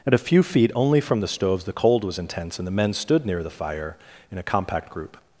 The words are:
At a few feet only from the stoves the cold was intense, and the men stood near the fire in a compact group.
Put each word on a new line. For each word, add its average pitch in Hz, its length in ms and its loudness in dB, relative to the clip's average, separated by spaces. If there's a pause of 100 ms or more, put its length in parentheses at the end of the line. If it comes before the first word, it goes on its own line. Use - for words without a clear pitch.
At 127 100 6
a 120 40 2
few 175 220 4
feet 131 320 4
only 139 260 4
from 127 220 0
the 95 60 -2
stoves 95 380 -2
the 101 80 -8
cold 117 300 2
was 92 140 -6
intense, 87 400 -8
and 90 100 -8
the 90 40 -6
men 104 220 0
stood 156 300 0
near 90 200 -4
the 80 80 -8
fire 78 460 -8 (340)
in 95 80 -8
a 90 40 -10
compact 90 460 -2
group. - 280 -12 (240)